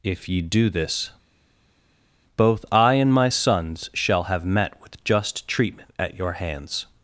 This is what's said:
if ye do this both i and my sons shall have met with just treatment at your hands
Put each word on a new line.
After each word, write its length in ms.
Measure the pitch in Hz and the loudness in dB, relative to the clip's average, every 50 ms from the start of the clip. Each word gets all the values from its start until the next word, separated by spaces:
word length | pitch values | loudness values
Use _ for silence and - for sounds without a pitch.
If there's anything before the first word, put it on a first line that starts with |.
| - | -4
if 240 | 98 92 - - | -4 -6 -6 -6
ye 140 | - 90 90 | -4 -4 -4
do 300 | 85 80 98 110 117 107 | -2 0 0 2 2 2
this 400 | 90 85 80 - - - - - - _ _ _ _ _ _ _ _ _ _ _ _ _ _ _ _ _ _ _ _ _ _ _ _ | 0 -2 -4 -4 -4 -8 -8 -10 -14 _ _ _ _ _ _ _ _ _ _ _ _ _ _ _ _ _ _ _ _ _ _ _ _
both 300 | - 113 113 113 107 - - | 4 4 4 4 2 -2 0
i 240 | - 113 113 123 131 | 4 4 6 6 4
and 180 | 135 135 135 | 4 4 4
my 160 | 131 131 127 | 4 4 4
sons 640 | 127 120 - - 127 110 87 82 80 80 - - - - | 2 0 0 2 2 2 2 0 -6 -8 -10 -12 -10 -8
shall 300 | - - - 101 87 87 | -4 0 0 0 0 0
have 220 | 95 95 87 85 | -2 -4 -4 -2
met 360 | 90 95 104 98 - - _ | 0 0 0 0 -2 -6 _
with 220 | - - - - _ | -20 -20 -20 -12 _
just 440 | - 110 104 104 - - - - | 0 0 0 0 -4 -10 -10 -10
treatment 440 | - - - 123 98 - - - - _ - | -6 -2 0 0 -2 -2 -10 -20 -16 _ -6
at 180 | 90 85 90 | -6 -6 -6
your 160 | 92 92 90 | -6 -6 -6
hands 540 | 85 - 92 82 73 71 71 71 - - - _ _ _ | -6 -6 -6 -8 -8 -8 -10 -10 -10 -10 -10 _ _ _